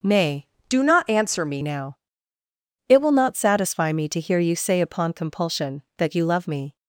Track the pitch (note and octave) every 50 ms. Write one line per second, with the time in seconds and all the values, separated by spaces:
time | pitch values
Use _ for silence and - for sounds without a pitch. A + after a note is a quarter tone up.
0 | - G3 G#3 G3+ F3 D3 C#3+ C#3+ - _ _ _ _ _ B3 C4 C4+ D4 E4 F4
1 | - - A3 G#3+ A3 G#3 - - D#3+ D3 C#3+ C#3 D3 D3+ D3 C#3+ C3+ C#3 C#3 _
2 | _ _ _ _ _ _ _ _ _ _ _ _ _ _ _ _ _ - B3+ C4+
3 | C#4+ D4+ C#4+ C4+ C4 B3+ - - - G#3 G3+ G3+ F#3+ - - - E3 D#3 D#3 D#3+
4 | D3+ D3+ - E3+ D#3+ - F#3 F3 F3 E3+ E3+ E3+ - - F#3 F3+ E3+ - - -
5 | E3+ E3 E3 - E3 D#3 - - F3 E3 - - D#3 C#3 C3+ D3 _ _ _ -
6 | E3 D3+ - E3+ E3 E3 F3 F3+ F3 - D3+ C#3+ C3+ C#3 _ _ _